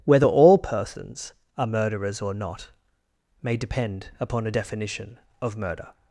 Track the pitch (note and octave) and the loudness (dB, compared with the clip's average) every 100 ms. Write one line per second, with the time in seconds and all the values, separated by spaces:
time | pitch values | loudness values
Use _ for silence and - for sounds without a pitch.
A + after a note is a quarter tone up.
0 | - C#3 C3 C3 D#3+ F#3+ - A2 G2 - | 4 6 6 8 8 8 4 -4 -4 -10
1 | F#2+ A#2 - _ _ - A2+ A2 A2 G#2 | -14 -14 -16 _ _ -4 -2 0 0 -2
2 | G2+ G2+ G2+ G2+ F#2+ - - _ _ _ | -4 -4 -6 -6 -8 -10 -16 _ _ _
3 | _ _ _ _ B2 A#2 A2+ C3 A2+ F#2+ | _ _ _ _ -4 -4 -4 -4 -4 -6
4 | - - B2 A#2 A2 A2 - A2 G#2 - | -12 -10 -4 -4 -2 -4 -4 -8 -8 -8
5 | G#2+ A#2 _ _ A#2+ A2 F#2+ D#2+ - _ | -14 -20 _ _ -8 -6 -8 -8 -12 _
6 | _ | _